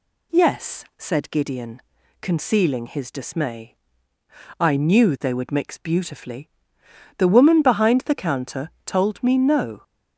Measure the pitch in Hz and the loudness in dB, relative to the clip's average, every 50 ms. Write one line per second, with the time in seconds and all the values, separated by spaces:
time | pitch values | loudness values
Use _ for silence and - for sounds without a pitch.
0 | _ _ _ _ _ _ - 339 359 247 131 - - - - - - _ _ _ | _ _ _ _ _ _ 0 2 2 2 0 -4 -12 -14 -14 -16 -18 _ _ _
1 | - - 175 147 143 - - 151 143 - 131 123 120 117 113 127 _ _ _ _ | -8 -4 -4 -4 -4 -2 -4 -4 -2 -2 -6 -8 -8 -10 -14 -16 _ _ _ _
2 | _ _ _ _ - - 175 156 - - 220 214 185 151 131 120 117 117 - 147 | _ _ _ _ -4 -2 -2 -2 0 0 0 2 2 2 0 -2 -6 -6 -8 -8
3 | 127 - - 143 123 - - 165 151 123 117 117 113 113 _ _ _ _ _ _ | -8 -8 -10 -10 -10 -6 -4 -4 -4 -4 -6 -10 -16 -20 _ _ _ _ _ _
4 | _ _ _ _ _ _ _ - - - - _ 170 160 143 139 147 160 190 233 | _ _ _ _ _ _ _ -20 -20 -20 -4 _ 2 2 2 2 2 4 4 4
5 | 240 185 139 - - 131 123 123 127 - 143 143 - - - - _ 165 165 185 | 4 4 2 0 -2 -4 -2 -4 -4 -2 -4 -4 -4 -6 -14 -14 _ -2 -2 -2
6 | 175 - - - - 127 117 131 151 _ _ _ _ _ _ _ _ _ - - | -2 -6 -12 -14 -12 -12 -12 -12 -14 _ _ _ _ _ _ _ _ _ -20 -20
7 | - - _ - 185 180 185 240 269 311 330 320 294 269 220 185 220 220 247 254 | -20 -20 _ 0 2 4 6 6 6 8 6 6 4 2 2 2 2 2 2 0
8 | - - 285 - - 170 143 127 123 - - 135 143 165 _ _ _ - - 185 | 0 -2 -4 -2 -2 -2 -2 -2 -4 -6 -8 -8 -8 -8 _ _ _ -4 0 0
9 | 190 214 208 - - 247 254 262 262 269 302 277 156 117 107 - _ _ _ _ | 0 0 -2 -2 -2 0 2 2 2 2 2 0 -2 -4 -8 -14 _ _ _ _
10 | _ _ _ | _ _ _